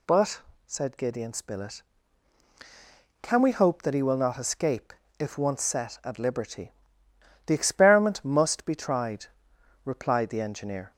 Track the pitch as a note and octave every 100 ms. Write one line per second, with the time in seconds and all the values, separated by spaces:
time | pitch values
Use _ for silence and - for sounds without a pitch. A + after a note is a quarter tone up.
0 | - F3 G#3 - - _ _ - C#3 -
1 | B2+ A#2 A2+ A2+ - G2+ G2+ - _ _
2 | _ _ _ _ _ _ - - - _
3 | _ _ - A#3+ C4 - F#3 E3+ D#3 C#3
4 | C3+ C3 B2+ B2 B2 - D#3+ A#2 _ -
5 | _ _ D3 - C#3+ C3+ - C3+ A#2 -
6 | B2+ A2 B2 B2 G#2+ - - _ _ _
7 | _ _ _ _ - D3+ - - F#3+ G#3
8 | G#3+ G3 C3+ C#3+ D#3 - - D#3 - C3
9 | A#2 G#2 - _ _ _ _ _ C3+ B2+
10 | - A#2+ A2 A2 G#2+ G#2 G2+ F#2+ F#2+